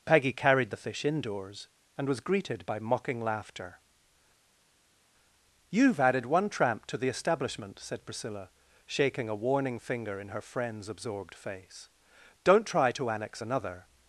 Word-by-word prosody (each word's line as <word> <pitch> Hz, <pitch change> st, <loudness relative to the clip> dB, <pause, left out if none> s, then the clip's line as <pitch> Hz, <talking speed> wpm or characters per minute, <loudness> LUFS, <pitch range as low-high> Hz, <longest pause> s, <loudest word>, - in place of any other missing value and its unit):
Peggy 150 Hz, -5 st, +6 dB
carried 135 Hz, -6 st, +5 dB
the -, -, -6 dB
fish 110 Hz, +3 st, -6 dB
indoors, 100 Hz, -9 st, -3 dB, 0.3 s
and 140 Hz, -, -3 dB
was 140 Hz, -5 st, 0 dB
greeted 180 Hz, -, -1 dB
by 105 Hz, -, -4 dB
mocking 120 Hz, +3 st, -1 dB
laughter. 110 Hz, -2 st, -5 dB, 1.9 s
"You've 245 Hz, -, +5 dB
added 130 Hz, -1 st, +5 dB
one 180 Hz, +9 st, +3 dB
tramp -, -, +1 dB
to 145 Hz, -, -5 dB
the 130 Hz, -, 0 dB
establishment," 120 Hz, -, -2 dB
said -, -, -9 dB
Priscilla, 100 Hz, -5 st, -9 dB, 0.4 s
shaking 135 Hz, -4 st, +1 dB
a 110 Hz, -, -3 dB
warning 130 Hz, +2 st, 0 dB
finger 110 Hz, -5 st, -5 dB
in 100 Hz, 0 st, -12 dB
her 105 Hz, -1 st, -7 dB
friend's 115 Hz, -5 st, -6 dB
absorbed 100 Hz, -4 st, -8 dB
face; 95 Hz, -2 st, -12 dB, 0.5 s
"don't 205 Hz, +5 st, +8 dB
try 130 Hz, -, +4 dB
to 115 Hz, -, -3 dB
annex 110 Hz, +1 st, -5 dB
another." 115 Hz, -7 st, -4 dB
120 Hz, 145 wpm, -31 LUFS, 105-140 Hz, 1.9 s, don't